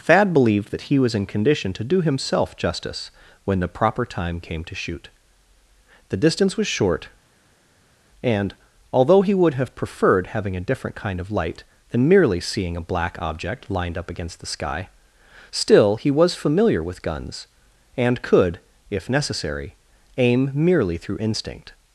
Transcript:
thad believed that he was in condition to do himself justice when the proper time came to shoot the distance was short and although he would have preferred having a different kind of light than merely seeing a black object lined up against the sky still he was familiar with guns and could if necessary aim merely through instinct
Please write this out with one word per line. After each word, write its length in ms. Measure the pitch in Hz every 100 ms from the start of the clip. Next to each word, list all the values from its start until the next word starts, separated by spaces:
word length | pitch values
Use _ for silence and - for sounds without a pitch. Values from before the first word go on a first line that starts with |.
thad 320 | - 180 208
believed 380 | 156 120 104 101
that 180 | - -
he 80 | 139
was 160 | 123
in 140 | 110 98
condition 460 | 107 110 151 98
to 100 | 92
do 180 | 113 185
himself 560 | 160 135 - 170 113 -
justice 540 | 87 - 55 - - _ - _
when 140 | - 95
the 80 | 90
proper 360 | - 110 -
time 360 | 120 - 87 85
came 240 | - 82
to 120 | 85
shoot 340 | 95 - 80 - _ _ _ _ _ _ _ _ - _
the 80 | 95
distance 400 | 147 - 196 202
was 100 | 208
short 420 | - 98 82 - _ _ _ _ _ _ _ _ _ _ _
and 320 | 127 104 98 - _ _ _
although 320 | 123 131 196
he 100 | 190
would 220 | 190 170 135
have 200 | 127 -
preferred 520 | 113 - 202 98 87
having 280 | 113 101 92
a 60 |
different 340 | 90 131 - -
kind 240 | 107 90
of 120 | 90
light 320 | 101 85 - - _ _
than 180 | 120 135
merely 320 | 196 147 87
seeing 380 | - - 90 85
a 40 |
black 360 | 82 87 85 -
object 520 | 80 80 85 113 -
lined 260 | 95 87 87
up 120 | 87
against 300 | 87 82 -
the 60 | -
sky 440 | - 80 71 90 _ _ _ _ - -
still 460 | - - 202 104
he 180 | 107 147
was 240 | 139 175
familiar 480 | - - 160 226 101
with 200 | 80 87
guns 440 | 90 76 65 - - _ _ _ _
and 260 | - 123 123
could 380 | - 190 90 85 _ _ -
if 200 | 98 -
necessary 680 | 131 143 110 78 71 71 _ _ _ _ -
aim 340 | 123 123 139
merely 440 | 139 165 175 95 85
through 200 | - 98
instinct 540 | 110 107 82 69 - - _